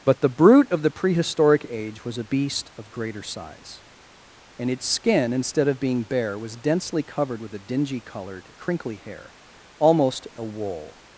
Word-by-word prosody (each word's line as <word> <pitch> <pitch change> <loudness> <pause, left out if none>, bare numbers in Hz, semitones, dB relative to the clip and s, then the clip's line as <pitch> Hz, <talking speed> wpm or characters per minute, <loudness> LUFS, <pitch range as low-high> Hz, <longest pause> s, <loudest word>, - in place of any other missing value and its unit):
But 135 -1 +3
the 145 - +4
brute 235 - +8
of 175 -3 0
the 155 0 +2
prehistoric 160 -5 +3
age 110 -1 -9
was 120 0 -8
a 120 - -5
beast 135 +4 -2
of 115 -1 -17
greater 110 -3 -8
size, - - -12 0.8
and 125 +1 -3
its 125 0 -3
skin, 205 - +2
instead 130 +4 0
of 140 -3 0
being 125 -3 -1
bare, 110 -4 -3
was 115 +1 -11
densely 155 +4 -1
covered 140 -5 -5
with 115 -1 -13
a 105 - -10
dingy 130 +5 -4
colored, 95 -4 -14
crinkly 160 -11 -6
hair, 100 - -17 0.4
almost 150 -4 +3
a 115 - -9
wool. 105 -2 -10
125 Hz, 170 wpm, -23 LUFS, 115-150 Hz, 0.8 s, brute